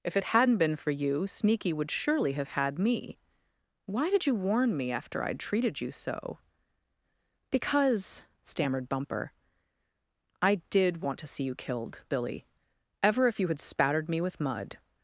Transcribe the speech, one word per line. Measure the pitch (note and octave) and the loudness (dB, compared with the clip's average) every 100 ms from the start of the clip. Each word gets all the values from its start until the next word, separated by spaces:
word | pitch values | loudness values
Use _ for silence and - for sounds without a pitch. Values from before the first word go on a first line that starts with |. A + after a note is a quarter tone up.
"If | F3 G3 | -2 -2
it | |
hadn't | - A3+ B3 A3 | 2 4 6 4
been | D#3+ | 4
for | D3+ - | 2 -2
you, | C#3+ C#3+ C#3 G3 | 0 0 0 -2
Sneaky | - G#3 A3 F3+ | 0 2 2 0
would | D3+ D3+ | -2 -2
surely | - - D#4 D#3 | -2 0 2 0
have | C#3 C#3 | 0 -4
had | - C#3 C#3+ | -2 -2 0
me. | G#3+ B3 - - _ _ _ _ _ _ | 0 0 -4 -16 _ _ _ _ _ _
Why | - G#3 E4 | -6 -2 0
did | G4 | 2
you | D4+ | 2
warn | A3+ F#3 A3 B3+ | 0 2 2 2
me | D#3 B2 | 2 0
after | A#2+ - B2 | -2 -4 -4
I'd | A#2+ - | -4 -4
treated | - G#3+ A#3+ D3 | -2 0 0 -2
you | B2 | -8
so?" | - - - - - _ _ _ _ _ _ _ _ _ _ _ | -6 -8 -6 -8 -12 _ _ _ _ _ _ _ _ _ _ _
"Because," | B3+ - C#4+ C#4 A3 - - - _ | -2 2 4 4 2 -2 -12 -16 _
stammered | - - C#3 C3 B2+ | -10 -2 0 -2 -2
Bumper, | C3+ C#3 - - _ _ _ _ _ _ _ _ _ _ _ | -4 -2 -4 -6 _ _ _ _ _ _ _ _ _ _ _
"I | F#3 G3+ _ | 2 2 _
did | G3 F#3 E3+ | 4 4 2
want | C#3+ C3 | -6 -6
to | C#3+ | -8
see | - | -4
you | C3+ | -4
killed, | B2 - B2 A2+ - _ | -4 -6 -4 -6 -10 _
Billy, | C3+ B2 - _ _ _ _ _ _ | -4 -2 -6 _ _ _ _ _ _
ever | G#3 A3 B3+ | 2 4 0
if | - | 2
you | F3+ | -2
had | D#3+ | -2
spattered | - - C#3 D3+ D#3+ | -4 0 2 2 0
me | E3 | -2
with | F3+ - | -2 -2
mud. | C#3+ A2 G2+ - _ _ | -4 -2 -6 -12 _ _